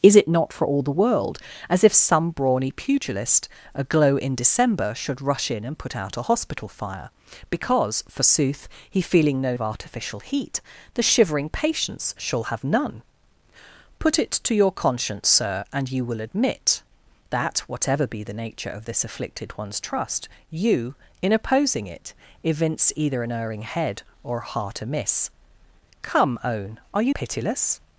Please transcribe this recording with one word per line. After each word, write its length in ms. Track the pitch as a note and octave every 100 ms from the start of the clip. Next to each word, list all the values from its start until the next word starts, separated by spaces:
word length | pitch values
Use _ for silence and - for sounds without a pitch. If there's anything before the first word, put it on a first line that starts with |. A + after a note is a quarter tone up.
Is 120 | G3+
it 120 | G3+ -
not 240 | E3+ -
for 140 | -
all 160 | D3+ C#3+
the 100 | C3+
world 460 | D3 A3+ F#3 - - - - -
as 160 | F3+
if 80 | G#3+
some 380 | - - D#3+ E3
brawny 420 | D#3+ C3+ B2+ C3+
pugilist, 760 | - - C#4 - G2 A#2 - - - -
aglow 420 | - C3+ D#3 D3 C#3
in 180 | C3+
December, 600 | B2+ B2 - B3 G3 G#2 A2+
should 240 | - B2+
rush 300 | C3+ C3+ -
in 160 | A2+ A#2
and 120 | D3+
put 160 | B2
out 220 | A#2 G2 -
a 60 |
hospital 460 | - A#3 - - G#2+
fire, 420 | - G2+ F#2 C2 _ - - -
because, 520 | - - B3+ G#2+ - -
forsooth, 580 | - - - C#3 C#3+ - - -
he 120 | F#3+
feeling 400 | - F3 D3+ C3
no 160 | C3
of 80 | A#2+
artificial 580 | G#2+ G#2+ - - - G#2
heat, 420 | - C#4+ - - - - -
the 80 | -
shivering 460 | A#3 - F#3 D3 D3
patients 680 | - D#4 D#4 - - - -
shall 260 | - A#2+
have 200 | - A2+
none? 380 | C3+ G#3+ - - - _ _ _ _ - - - _ _
Put 180 | D#4+ D#4
it 140 | - -
to 120 | -
your 180 | G#3+ G3
conscience, 560 | - D3 B2 - G2+ -
sir, 360 | - A2 F#2+ -
and 180 | C#3 C3
you 140 | C3
will 160 | A#2+ A2+
admit, 640 | A2 G3 A#3+ - - - _ _ _ _ _
that, 320 | A#2+ D3+ - -
whatever 400 | B2 - C#3 C3+
be 160 | G#2+
the 80 | G#2+
nature 380 | G#2+ A2+ - G#2
of 140 | -
this 200 | A2+ -
afflicted 520 | - - A#2 - G2+ -
one's 220 | G#2 -
trust, 500 | - B3+ - - - - _
you, 440 | D#3+ A3 D#3+ A#2 - - _
in 80 | F#3+
opposing 560 | A3 - C4 C#4+ B2 G2
it, 260 | E2 - - - -
evince 480 | E3 D#3 D#3+ D#3 - -
either 260 | D3+ C3
an 80 | A#2
erring 320 | A#2 A2+ G#2+
head 400 | A2 F3 C#3+ G2+ - _
or 140 | - A#2+
a 80 | -
heart 340 | A#2 G2+ -
amiss. 500 | A2 D3 G2+ - - _ _ _ - _ _ _
Come, 360 | - D#4 E3+ A#2+
own, 380 | B2 A2 G2 A2+ _
are 100 | G3+
you 120 | A#3+
pitiless?" 680 | C#4 A#2+ - C3 C4+ - - _